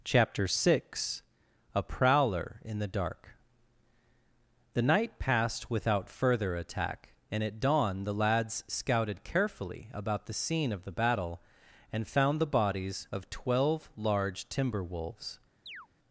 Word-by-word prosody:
CHAPTER - - +4
six, - - +2 0.5
A - - +2
PROWLER 130 - +3
IN 110 -2 -5
THE 105 - -2
DARK 95 - -5 1.4
The 120 - +2
night 160 - +3
passed 115 -2 +1
without 105 -4 0
further 115 -8 +1
attack, 85 - -5 0.2
and 105 +1 -1
at 110 0 -4
dawn 130 -9 +2
the 105 +1 -2
lads 110 +2 +1
scouted 110 -6 0
carefully 195 - -2
about 105 0 -3
the 110 - -8
scene 155 +2 0
of 95 -4 -6
the 100 - -8
battle 95 -4 0 0.5
and 110 -1 -2
found 140 +5 +3
the 160 - +3
bodies 95 -6 0
of 100 -1 -7
twelve 140 +6 0
large 100 -3 -1
timber 120 -9 -1
wolves. 85 -2 -8
110 Hz, 130 wpm, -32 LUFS, 100-130 Hz, 1.4 s, CHAPTER